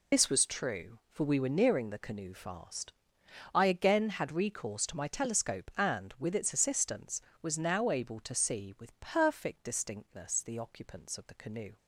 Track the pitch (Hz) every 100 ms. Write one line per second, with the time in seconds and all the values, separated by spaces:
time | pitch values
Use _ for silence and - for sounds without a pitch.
0 | _ 277 - 135 - - 139 98 85 113
1 | _ - 147 143 131 147 254 160 110 104
2 | - 104 95 92 92 87 85 - - _
3 | _ _ _ - - 170 190 180 190 208
4 | 214 - 135 156 208 - 110 101 - 139
5 | 147 - 269 208 - 95 - - 196 110
6 | 95 - 151 196 - - - 277 - 104
7 | - - - _ 160 156 165 190 233 139
8 | 117 113 - 127 - 113 98 - 117 _
9 | - 330 311 - - - - - - 104
10 | - 98 85 - - 117 113 - - 92
11 | - - - 87 110 110 101 107